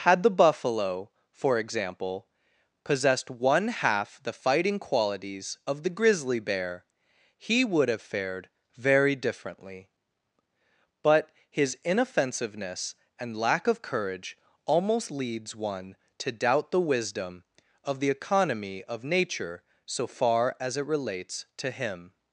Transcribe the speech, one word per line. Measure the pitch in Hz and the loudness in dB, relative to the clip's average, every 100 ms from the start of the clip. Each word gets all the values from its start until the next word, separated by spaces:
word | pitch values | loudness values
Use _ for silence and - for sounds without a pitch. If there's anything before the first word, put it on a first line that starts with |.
Had | 180 180 | 6 6
the | 214 | 4
buffalo, | 185 170 151 127 113 98 92 101 _ _ | 6 4 6 -2 -2 -2 -4 -10 _ _
for | _ 139 117 | _ 0 0
example, | 113 113 95 90 92 95 _ _ _ _ _ _ | 0 -4 -4 -6 -6 -6 _ _ _ _ _ _
possessed | - 139 139 127 - | -2 2 2 2 -4
one | 123 127 156 220 | 0 2 4 0
half | 226 131 104 104 - | 0 0 0 -2 -8
the | - | -10
fighting | - 131 147 190 202 | -2 2 2 2 -2
qualities | - 127 104 98 98 98 95 - - | 0 0 2 -2 -6 -8 -10 -10 -6
of | 143 | -4
the | 170 | -4
grizzly | 175 220 190 131 120 | 4 4 4 0 -2
bear | 104 98 90 87 _ _ _ _ _ _ | 0 -2 -2 -8 _ _ _ _ _ _
he | - 240 | 0 2
would | 254 165 123 | 4 4 4
have | 110 | 0
fared | - 104 95 92 95 _ _ | -4 -4 -4 -8 -12 _ _
very | - 127 135 139 135 | -4 2 4 4 2
differently, | 120 - 95 85 95 92 95 _ _ _ _ _ _ _ _ _ _ _ | -2 -4 -12 -14 -16 -16 -18 _ _ _ _ _ _ _ _ _ _ _
but | 151 156 - _ _ | 4 4 2 _ _
his | - 139 - | 0 0 0
inoffensiveness | 170 202 254 - 131 - 113 107 95 92 - - _ - | -2 0 2 0 0 -4 -6 -6 -8 -8 -10 -12 _ -12
and | 120 | -10
lack | 110 113 160 - | -2 0 2 2
of | 226 | -2
courage | - 120 98 92 - - _ _ | -4 -4 -4 -6 -12 -16 _ _
almost | - 160 202 226 - | 0 0 2 -2 -2
leads | 143 123 113 107 | -6 -4 -6 -8
one | 110 104 95 95 98 _ _ | -8 -6 -6 -10 -18 _ _
to | 135 | -8
doubt | 110 120 139 147 | 0 2 2 2
the | 185 | 0
wisdom | 170 127 107 101 92 90 _ _ _ _ | 2 0 0 -6 -8 -10 _ _ _ _
of | - 135 | -8 -2
the | 139 | -2
economy | 139 - 196 175 113 98 95 | -2 0 2 2 -2 -6 -10
of | - 117 | -10 -10
nature | 135 180 180 - 90 87 _ _ | -2 0 0 -4 -8 -10 _ _
so | - - 117 | -10 -6 -6
far | - 120 113 127 - | 0 2 4 2 -2
as | 131 131 | -6 -4
it | 143 | -2
relates | 151 123 92 90 - - - | -2 -2 -6 -8 -12 -14 -8
to | 135 | -8
him. | 120 120 90 87 _ _ | -4 -6 -6 -12 _ _